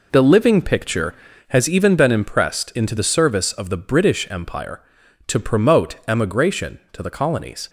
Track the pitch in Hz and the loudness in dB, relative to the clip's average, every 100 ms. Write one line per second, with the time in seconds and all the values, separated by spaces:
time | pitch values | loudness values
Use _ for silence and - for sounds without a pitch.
0 | _ 139 131 196 233 202 - 104 - 87 | _ 4 6 6 6 2 2 -4 -2 -6
1 | 80 - - - _ 131 139 185 202 170 | -6 -10 -20 -20 _ 0 2 2 2 4
2 | 131 113 101 - 78 - - - 110 107 | 4 2 0 0 -2 -4 -8 -4 -4 -2
3 | 98 - 156 101 - - 92 92 90 139 | -2 0 0 0 -4 -8 -6 -8 -2 0
4 | 190 - - 92 82 - - - _ _ | 2 0 -6 -8 -8 -10 -10 -14 _ _
5 | _ _ - 113 - 110 117 156 85 - | _ _ -6 -4 -2 0 4 2 2 -10
6 | - 113 104 101 170 - 69 - _ - | -4 -2 -2 0 -2 -2 -10 -12 _ -12
7 | 87 - 147 131 64 58 - | -12 -6 -4 -4 -8 -14 -16